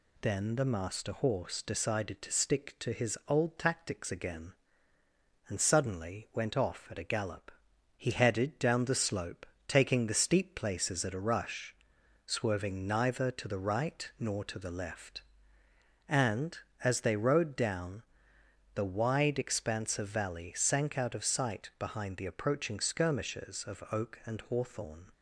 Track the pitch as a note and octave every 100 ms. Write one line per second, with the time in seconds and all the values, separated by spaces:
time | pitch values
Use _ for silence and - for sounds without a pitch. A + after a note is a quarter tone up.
0 | _ _ A#2 G2 G#2+ A#2 C3+ G#2+ F#2 -
1 | - - C#3 F#2+ F2 - - G#2+ - A2
2 | G#2+ G2 - - - C#3 - - - A2+
3 | A2+ - - D3 E3 - E3 D#3+ - -
4 | - - F#2 E2 E2+ - _ _ _ _
5 | _ _ _ _ - G2+ - D#3 B2+ F2
6 | E2 G2+ - - A2 C3 G#2 - - -
7 | - A2 G2 - - - _ _ _ _
8 | B2+ - B2 A2+ C#3 - B2 B2 B2+ B2+
9 | - G2+ F2 - - _ - C#3 C3 B2+
10 | A2 G#2+ - F3+ F#3 - G#2+ F2+ - F2
11 | F#2+ F#2 G#2 A2 - - - _ _ _
12 | _ _ - - A2+ G#2 G2 F#2+ F#2+ G#2+
13 | B2+ B2 B2+ - G2+ G2 G2 G#2+ D#3+ -
14 | - - A2+ G2+ G2 - F#2 F2 F2 -
15 | - - - _ - - _ _ _ _
16 | - C#3+ B2 G#2+ D#3+ - - _ B2+ B2
17 | A#2+ G#2+ A#2 D#3 E3 B2+ A2+ F#2 F2 G2+
18 | - _ _ - _ _ _ - G2 F#2+
19 | A#2 C3+ D3 C#3+ - - - A2 A2 -
20 | G2+ G#2+ G2 E2+ F2 - - C#3+ D3 -
21 | A#2+ A2 - - B2+ F#2+ - _ G2+ A2
22 | G2+ F#2 F#2+ - C#3+ C#3+ - G2+ - -
23 | E3 C3+ - - - F#2+ - F#2+ - A2
24 | A#2 - - A2 - A#2+ B2 - D#2+ D#2+
25 | F2+ _